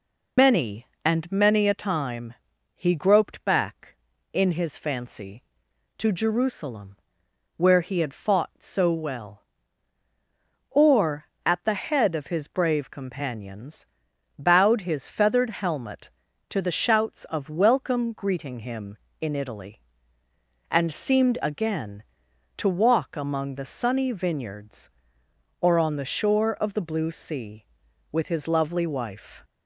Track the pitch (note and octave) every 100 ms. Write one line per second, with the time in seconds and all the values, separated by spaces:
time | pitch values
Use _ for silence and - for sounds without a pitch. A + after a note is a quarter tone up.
0 | _ _ _ - C4+ G#3 A#2 G#2 - _
1 | D#3+ E3 E3+ G3 G#3 G#3+ G3+ G#3 G#3 D#3+
2 | C3+ A#2+ A#2 - _ _ _ _ F3 E3
3 | F#3+ G#3 G3+ - - D#3+ G#2 _ - _
4 | _ _ _ F#3+ F#3+ D#3+ E3 - D3+ B2+
5 | A#2+ - G2 G#2 _ _ _ _ _ -
6 | A3 F#3 A3 A3 C4 - C#3+ A2 G2 G2
7 | _ _ _ _ _ - F3+ F3+ E3+ F3+
8 | D3+ - - F#3+ - _ - - F3 E3
9 | D#3 B2 G#2 G2+ _ _ _ _ _ _
10 | _ _ _ _ _ _ _ C#4+ D#4 B3+
11 | D#3+ D3 _ _ - F3 - G3+ - D4
12 | G#3 D#3+ - E3+ D3 - E3+ D3+ C3+ -
13 | C3 C3+ C#3 A2+ G2 F#2+ C3 - - _
14 | _ _ _ - D3 F3 G3+ A3+ F3+ D3
15 | - - G#3+ B3 A#3+ - F#3+ D3+ A2+ -
16 | - _ _ _ _ G3 F3+ - - A3
17 | G#3+ - - D#3 C3+ D#3 G#3 C4 - B3
18 | A#3 A3 G3 F3+ C#3 B2 A2 A#2 G2+ G2+
19 | _ _ D#3 C#3+ C3 G#2+ F#2+ - _ _
20 | _ _ _ _ _ _ _ E3 E3+ -
21 | - C4 B3+ A#3 D3+ D3 A3 F#3 G#2 G2+
22 | - _ _ _ _ - G3 F3 A#3 A3+
23 | C3+ D#3 C#3+ C#3 C#3 C3+ C3+ - A#3+ C4
24 | C4 G3 F#3 D3+ A2+ G#2 G#2 - - _
25 | _ _ _ _ _ _ F3+ E3+ D#3+ D3
26 | C3 - G#3 G#3 A3 - G#3 G3+ E3 D#3+
27 | D#3+ - - D3 G#2+ G#2+ _ _ _ _
28 | _ D#3+ - E3 D#3 D#3+ D#3 F3 E3+ C#3
29 | A#2 G2 - - _ _